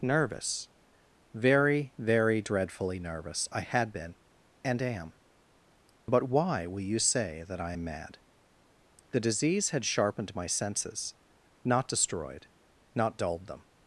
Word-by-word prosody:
nervous 140 +3 0 0.6
very, 140 +4 +5
very 110 -2 +4
dreadfully 95 -2 -2
nervous 80 -2 -4
I - - -2
had 115 -3 0
been 85 -2 -10 0.5
and 125 -1 0
am; 105 -11 -5 0.9
but 125 +1 +4
why 140 - +1
will 95 +2 -7
you 105 +4 -1
say 105 - +3
that 90 -1 -7
I 85 0 -5
am 85 -1 -7
mad? 80 -2 -10 0.9
The - - +2
disease 150 - +2
had 145 -8 -2
sharpened 105 +1 +1
my 90 -2 -6
senses 100 +4 -1 0.5
not 125 +1 +3
destroyed - - 0 0.5
not - - 0
dulled 85 +2 -3
them. - - -14
110 Hz, 130 wpm, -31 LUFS, 90-130 Hz, 0.9 s, very